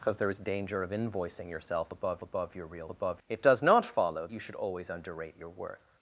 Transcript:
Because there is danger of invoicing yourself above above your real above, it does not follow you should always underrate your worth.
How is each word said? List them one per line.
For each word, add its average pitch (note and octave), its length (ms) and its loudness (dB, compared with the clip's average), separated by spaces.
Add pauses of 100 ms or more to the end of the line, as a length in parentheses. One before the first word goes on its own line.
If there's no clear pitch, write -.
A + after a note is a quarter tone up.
Because G2 160 0
there G2+ 140 2
is F#2+ 80 -4
danger G2+ 420 -2
of F2+ 80 -4
invoicing G2 580 -4
yourself E2 460 -4
above F2+ 320 -4
above F2+ 320 -6
your F2 120 -10
real E2 240 -12
above, F#2 380 -4
it A2+ 140 -6
does C3+ 220 8
not G#3+ 200 8
follow E2 480 0
you A2 80 -8
should - 160 -12
always F2+ 340 -4
underrate E2 480 -8
your E2 140 -12
worth. F#2 400 -12 (100)